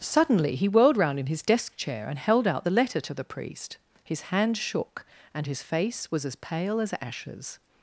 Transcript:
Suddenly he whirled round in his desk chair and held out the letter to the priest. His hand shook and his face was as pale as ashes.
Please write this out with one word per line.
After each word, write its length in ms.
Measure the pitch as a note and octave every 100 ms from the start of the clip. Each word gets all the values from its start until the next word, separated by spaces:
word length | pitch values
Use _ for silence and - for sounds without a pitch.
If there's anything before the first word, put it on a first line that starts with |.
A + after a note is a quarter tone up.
Suddenly 520 | - D4+ D#4+ G#3 D3
he 120 | C3 G3+
whirled 300 | G#3+ C4 A#3+
round 220 | D#3 C#3
in 80 | C3
his 160 | D#3
desk 320 | - A#3 -
chair 340 | - - A2+ A2+
and 80 | C#3+
held 300 | - A#3 G#3+
out 180 | C#3+
the 80 | E3+
letter 300 | G3 B3+ E3
to 120 | -
the 120 | C#3
priest. 520 | - - - - - - _ _
His 200 | - D#3 -
hand 260 | F#3 A3 A3
shook 480 | - E3 - - - - -
and 120 | D3
his 160 | C#3+ C3+
face 480 | - E3 G#3+ - -
was 160 | D#3+
as 120 | C3+ -
pale 420 | - E3 F#3+ A3
as 140 | G#3+ -
ashes. 580 | B2 - - - - - _ _